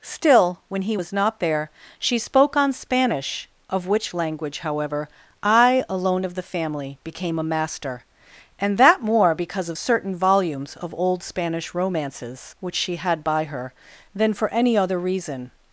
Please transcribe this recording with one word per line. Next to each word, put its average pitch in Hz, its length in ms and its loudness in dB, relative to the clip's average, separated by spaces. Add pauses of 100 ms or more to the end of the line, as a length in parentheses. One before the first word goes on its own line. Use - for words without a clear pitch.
Still, 208 640 4
when 190 160 -4
he 214 140 -2
was 185 180 -4
not 202 300 0
there 151 300 0 (280)
she - 200 -2
spoke 277 360 4
on 277 200 2
Spanish, 240 720 -2 (220)
of 185 160 -2
which 208 260 0
language, 156 460 -4
however, 151 500 -2 (340)
I 240 460 4
alone 185 380 0
of 180 80 -8
the 180 80 -6
family 151 600 -6
became 165 360 -4
a 160 120 -2
master, 156 540 -4 (540)
and 202 180 0
that 311 240 6
more 214 340 2
because 170 360 -4
of 160 80 -6
certain 196 400 -2
volumes 175 600 0
of 170 180 -8
old 180 260 0
Spanish 170 540 -6
romances 151 840 -6
which 180 140 -8
she - 220 -4
had 165 280 -2
by 156 200 0
her, 131 280 -8 (440)
than 214 180 2
for - 160 0
any 233 260 2
other 185 220 2
reason. 170 540 -4 (200)